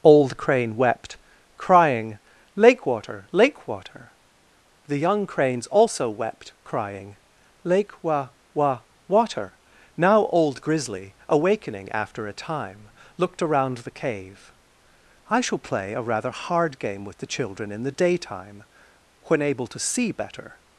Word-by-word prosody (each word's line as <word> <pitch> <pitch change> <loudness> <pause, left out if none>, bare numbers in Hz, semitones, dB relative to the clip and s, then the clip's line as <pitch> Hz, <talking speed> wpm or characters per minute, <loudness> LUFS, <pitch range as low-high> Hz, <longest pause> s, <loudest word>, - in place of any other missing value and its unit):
Old 150 -4 +9
Crane 120 -7 0
wept, 125 -1 0 0.4
crying," 130 - +5 0.4
Lake 240 +4 +7
water, 105 -3 -4
lake 230 +11 +4
water." - - -11 0.8
The 145 0 -2
young 195 +6 +1
cranes 130 -8 -1
also 220 - +4
wept, 105 - -8
crying," 100 0 -7 0.5
Lake 190 +3 0
wa 145 -5 -1 0.3
wa 140 -4 +1 0.3
water.' 200 - +1 0.4
Now 200 +6 +6
Old 155 -7 +1
Grizzly, 105 -12 -4
awakening 155 - +1
after 105 0 -5
a - - -10
time, 105 - -9 0.3
looked 180 +1 -2
around 135 -7 +1
the 130 +3 -13
cave." 95 -2 -9 0.8
I - - +4
shall - - -1
play 100 +3 -6
a - - -4
rather 115 +1 -2
hard 170 +2 -2
game 100 -5 -7
with 100 -2 -14
the - - -11
children 105 +2 -6
in 105 +3 -9
the 140 - -3
daytime, 105 - -2 0.6
when 160 -2 +3
able 140 -4 -2
to - - -13
see 245 -2 0
better. - - -11
135 Hz, 135 wpm, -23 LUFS, 105-170 Hz, 0.8 s, Old